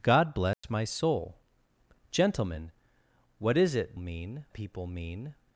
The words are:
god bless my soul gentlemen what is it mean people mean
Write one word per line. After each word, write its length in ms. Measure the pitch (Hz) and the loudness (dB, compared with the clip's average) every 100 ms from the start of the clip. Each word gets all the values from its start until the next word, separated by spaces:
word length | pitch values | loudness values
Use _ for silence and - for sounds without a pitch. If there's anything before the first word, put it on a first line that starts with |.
god 300 | - 131 165 | 6 6 6
bless 340 | 127 92 101 - | 2 0 0 -4
my 160 | 110 | -4
soul 540 | 110 - 165 120 82 - _ _ _ _ _ _ _ | -2 0 0 0 -4 -14 _ _ _ _ _ _ _
gentlemen 600 | - 196 - 95 80 82 _ _ _ _ _ _ _ | 2 2 2 -4 -4 -10 _ _ _ _ _ _ _
what 180 | 107 | 2
is 200 | 139 185 | 4 4
it 240 | 127 87 | 2 -2
mean 480 | 90 87 82 90 139 147 | -6 -8 -8 -8 -10 -14
people 320 | - 101 - | -12 -10 -8
mean 480 | 90 90 82 90 143 143 _ | -8 -6 -8 -8 -12 -14 _